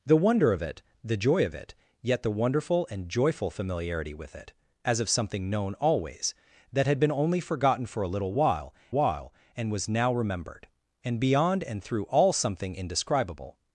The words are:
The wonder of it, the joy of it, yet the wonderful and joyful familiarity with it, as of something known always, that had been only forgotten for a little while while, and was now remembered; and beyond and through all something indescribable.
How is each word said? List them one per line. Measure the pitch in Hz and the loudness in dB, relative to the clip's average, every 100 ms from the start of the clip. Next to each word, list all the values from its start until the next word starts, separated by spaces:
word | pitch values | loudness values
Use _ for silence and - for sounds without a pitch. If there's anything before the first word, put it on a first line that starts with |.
The | 131 | 6
wonder | 156 196 233 139 | 6 6 4 4
of | 90 | 2
it, | 80 - _ _ | -4 -8 _ _
the | 110 110 | -4 0
joy | 113 185 | 2 2
of | 98 | 0
it, | 78 - - _ _ | -2 -14 -20 _ _
yet | 113 123 | -2 0
the | 113 | 0
wonderful | 104 120 147 - 175 175 | 0 0 0 0 -2 0
and | 101 87 | -6 -4
joyful | 117 147 - 92 | 2 2 0 -4
familiarity | - 95 87 85 85 76 | -2 -4 -2 -2 -2 -4
with | 76 76 | -8 -12
it, | - - _ _ _ | -14 -18 _ _ _
as | - 117 | -2 0
of | 107 | 0
something | - 107 104 92 | 0 0 -4 -2
known | 107 98 | -2 -2
always, | 104 151 139 78 64 - - _ _ _ | 0 0 2 -2 -6 -8 -8 _ _ _
that | 127 135 | -2 0
had | 139 | 2
been | 147 | 2
only | 139 156 175 | 2 2 0
forgotten | - 143 135 127 | -2 2 2 2
for | 120 113 | -2 -2
a | 92 | -2
little | 98 95 | -2 -2
while | 110 151 82 67 _ _ | 2 2 0 -6 _ _
while, | 131 139 73 64 _ _ - | 0 0 0 -8 _ _ -6
and | 110 | -2
was | 104 101 | -2 0
now | 110 123 | 2 2
remembered; | 120 110 90 78 - - _ _ _ | 2 0 -2 -8 -14 -20 _ _ _
and | 123 117 | -4 0
beyond | 131 135 170 190 | 4 4 4 0
and | 175 104 | -4 -8
through | - 113 | -4 -4
all | 98 139 190 | 2 4 4
something | - 113 95 95 | 2 -2 -2 -6
indescribable. | 87 90 85 - 143 95 76 64 _ _ | -6 -6 -6 -2 -2 -2 -8 -14 _ _